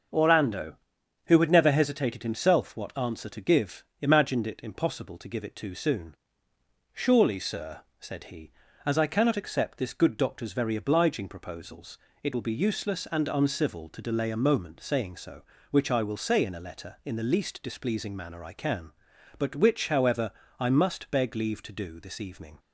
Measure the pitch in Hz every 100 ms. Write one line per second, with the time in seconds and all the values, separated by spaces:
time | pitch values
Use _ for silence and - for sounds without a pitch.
0 | _ 160 156 165 135 101 80 - _ _
1 | _ _ - 165 156 170 151 143 147 139
2 | 131 110 117 110 190 165 - - 104 -
3 | 123 117 - - 98 165 101 - _ _
4 | 139 151 143 123 110 - 117 - 160 -
5 | 90 87 101 110 98 - 104 90 156 113
6 | 85 _ _ _ _ _ _ _ _ -
7 | - 247 160 95 - 90 78 78 _ _
8 | - 90 - 85 80 _ _ _ 147 143
9 | 156 202 233 220 - - 110 - 127 -
10 | 160 110 131 - 113 107 113 110 135 165
11 | 170 - 95 87 90 85 80 82 82 -
12 | _ _ 143 123 110 113 208 202 202 185
13 | - 156 147 143 143 - 143 87 80 -
14 | 117 113 113 113 135 135 85 80 - 143
15 | 98 87 - 73 _ _ _ 143 135 120
16 | 104 104 - 233 107 87 87 85 90 -
17 | - 113 113 190 - - 123 - 127 107
18 | 104 98 85 85 82 - 151 101 80 _
19 | _ _ - - 139 143 220 220 - 147
20 | 127 120 113 _ _ _ 123 135 180 -
21 | - 139 127 110 110 107 - 98 90 82
22 | 87 - 98 87 78 76 _